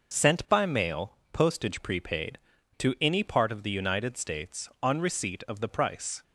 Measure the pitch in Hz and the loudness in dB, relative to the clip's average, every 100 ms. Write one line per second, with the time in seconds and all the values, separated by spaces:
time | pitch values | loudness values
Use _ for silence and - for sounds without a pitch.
0 | _ - 147 165 - 208 196 131 85 78 | _ 4 4 4 4 4 4 0 0 -2
1 | 101 _ _ - 160 - 110 - - 90 | -6 _ _ 2 2 4 -4 -4 -4 -4
2 | - 82 82 - _ _ _ _ 131 127 | -2 -4 -6 -10 _ _ _ _ -2 2
3 | 156 185 214 135 113 107 104 98 95 95 | 0 0 0 0 0 -2 -4 -2 0 0
4 | 123 120 - 76 - - - _ 127 147 | -2 -6 -6 -6 -8 -12 -14 _ 0 2
5 | 175 - 101 92 - 104 113 - 123 90 | -2 -4 -6 -8 -10 -6 -4 0 -2 -2
6 | - - _ | -10 -10 _